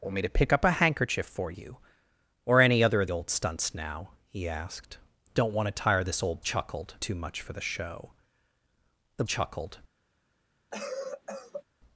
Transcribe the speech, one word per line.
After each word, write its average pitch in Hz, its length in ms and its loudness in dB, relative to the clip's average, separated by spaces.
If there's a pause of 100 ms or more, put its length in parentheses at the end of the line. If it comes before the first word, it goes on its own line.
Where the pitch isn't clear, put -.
"Want 98 140 -6
me 98 80 0
to - 60 -2
pick - 220 4
up 143 140 4
a 180 60 6
handkerchief 156 560 0
for 87 240 -6
you, - 260 -14 (680)
or 123 140 6
any 123 240 8
other 107 180 4
of 92 100 0
old 85 180 -4
stunts, - 460 -4
now?" 78 380 -8 (180)
he 90 180 -6
asked. - 480 -8 (380)
"Don't 110 180 2
want 107 140 2
to - 160 -4
tire 95 200 4
this 90 200 -2
old 87 200 -2
chuckled - 580 -6
too - 160 -4
much 85 260 -8
for - 120 -12
the - 80 -10
show." - 500 -8 (1040)
The 123 80 0
chuckled. - 540 -4 (2250)